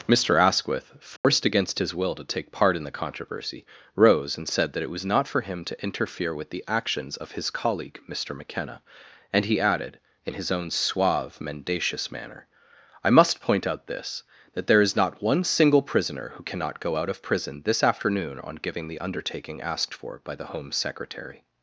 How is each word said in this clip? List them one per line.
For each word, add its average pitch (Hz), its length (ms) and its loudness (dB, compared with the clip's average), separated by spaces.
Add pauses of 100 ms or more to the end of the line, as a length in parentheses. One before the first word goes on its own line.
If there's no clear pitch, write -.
Mister 113 300 4
Asquith, 85 600 2
forced - 460 0
against 98 340 0
his 92 140 -2
will 87 220 -2
to 78 80 -12
take - 280 -8
part 95 240 4
in 80 80 -4
the 71 80 -8
controversy, - 720 -8 (300)
rose 90 420 6
and 82 100 -8
said 78 260 0
that 80 100 -2
it 69 60 -4
was 87 160 -6
not 110 220 2
for - 140 -2
him 92 240 -6
to - 180 -8
interfere 95 500 -4
with 76 160 -8
the 90 180 -8
actions 76 500 -4
of - 180 -12
his - 160 -4
colleague, 87 580 -4
Mister - 260 -8
McKenna, 69 480 -8 (520)
and 101 120 2
he 104 160 0
added, 85 380 0 (260)
in - 100 -6
his 92 160 -4
own 87 200 -2
suave, 82 680 0
mendacious 76 720 -4
manner: - 360 -14 (560)
"I 90 60 4
must 151 320 6
point 98 240 2
out 82 220 -4
this, - 360 -6 (300)
that 92 140 -4
there 107 140 8
is 101 140 4
not 95 280 2
one 135 200 2
single 143 400 4
prisoner 76 520 -2
who - 80 -16
cannot 80 380 -6
go 82 140 -2
out 82 140 0
of - 140 -8
prison 73 420 -2
this 113 180 2
afternoon 101 560 0
on 76 160 -10
giving 82 320 -6
the 80 120 -8
undertaking 78 640 -6
asked - 320 -4
for - 300 -12
by 73 120 -6
the 69 120 -10
Home 139 240 -8
Secretary." - 720 -8 (200)